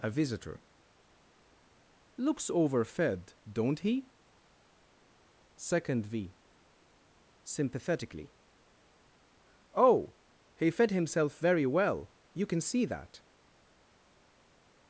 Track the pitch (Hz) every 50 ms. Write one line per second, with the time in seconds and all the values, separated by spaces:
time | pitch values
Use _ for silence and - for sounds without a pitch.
0 | - 110 110 147 160 127 113 95 - 82 - - _ _ _ _ _ _ _ _
1 | _ _ _ _ _ _ _ _ _ _ _ _ _ _ _ _ _ _ _ _
2 | _ _ _ - 247 302 302 - - - - 170 160 143 135 120 113 - - -
3 | 170 135 98 90 87 - - _ _ 107 101 113 110 127 151 151 - 208 240 269
4 | 269 - _ _ _ _ _ _ _ _ _ _ _ _ _ _ _ _ _ _
5 | _ _ _ _ _ _ _ _ - _ _ - - - 175 170 165 - 135 117
6 | 101 104 113 113 98 90 - _ _ - - _ _ _ _ _ _ _ _ _
7 | _ _ _ _ _ _ _ _ _ - - - 143 123 - 123 - - 170 151
8 | 117 - - 78 78 - _ _ _ _ _ _ _ _ _ _ _ _ _ _
9 | - _ _ _ _ _ _ _ _ _ - - - _ - 180 240 262 202 123
10 | 78 - - _ _ _ _ _ _ _ _ - 156 165 160 - 233 220 196 185
11 | 170 147 - 170 156 143 - - 147 175 180 165 143 127 135 175 202 180 107 76
12 | 71 - - _ _ _ _ 160 208 202 185 170 - - - 247 233 139 98 73
13 | 67 - - - - _ _ _ _ _ _ _ _ _ _ _ _ _ _ _
14 | _ _ _ _ _ _ _ _ _ _ _ _ _ _ _ _ _